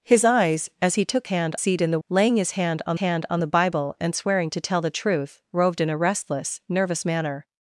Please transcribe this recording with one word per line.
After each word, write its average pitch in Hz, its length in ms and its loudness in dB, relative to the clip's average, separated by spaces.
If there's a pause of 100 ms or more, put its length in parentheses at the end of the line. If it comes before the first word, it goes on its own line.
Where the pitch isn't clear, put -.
His 240 220 4
eyes, 190 440 2 (120)
as 185 140 2
he 202 100 2
took - 220 -2
hand 170 320 -2
seat 185 240 0
in 165 100 2
the 160 180 0
laying 214 280 4
his 190 160 0
hand 170 340 -2
on 170 120 -2
hand 170 340 0
on 170 120 0
the 165 60 0
Bible 165 540 0
and 170 160 -2
swearing 185 360 0
to 165 80 -6
tell 175 220 -2
the 165 80 -2
truth, 147 600 -4
roved 180 300 0
in 156 80 2
a 156 80 -2
restless, 160 720 -4
nervous 180 360 -2
manner. 160 420 -4 (200)